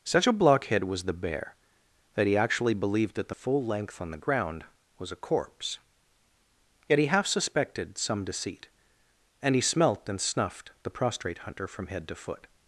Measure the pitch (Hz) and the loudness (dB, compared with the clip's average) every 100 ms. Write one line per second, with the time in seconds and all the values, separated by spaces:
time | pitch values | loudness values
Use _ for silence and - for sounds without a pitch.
0 | - 170 247 214 165 135 - 104 95 95 | 2 4 4 6 6 6 4 0 0 -4
1 | 92 85 90 76 - - _ _ _ _ | -4 -4 -4 -4 -8 -16 _ _ _ _
2 | _ - 101 101 113 - 120 101 101 104 | _ 0 4 4 2 2 0 0 0 2
3 | 110 - 98 - - 143 117 104 104 - | 0 -2 -8 -6 -2 -2 0 -4 -6 -8
4 | 87 78 - 135 85 80 - _ _ _ | -10 -6 -2 0 -2 -6 -14 _ _ _
5 | 92 90 - 143 - _ - - _ _ | -12 -10 -2 -2 -2 _ -10 -10 _ _
6 | _ _ _ _ _ _ _ _ _ 147 | _ _ _ _ _ _ _ _ _ 2
7 | 147 190 196 - - 151 131 - 87 - | 4 2 2 -2 0 -2 -2 -4 -8 -6
8 | - 104 92 - 104 85 - _ _ _ | -2 -2 -2 -6 -8 -10 -20 _ _ _
9 | _ _ _ _ 139 131 - 160 160 104 | _ _ _ _ 2 2 2 4 4 2
10 | - 98 - - 98 - - _ - - | -4 -4 -2 0 -2 -4 -20 _ -10 -2
11 | 123 - 90 85 - - 95 - 90 95 | -2 -2 -8 -8 -12 -8 -8 -8 -8 -8
12 | 80 - - - - _ | -8 -10 -10 -10 -12 _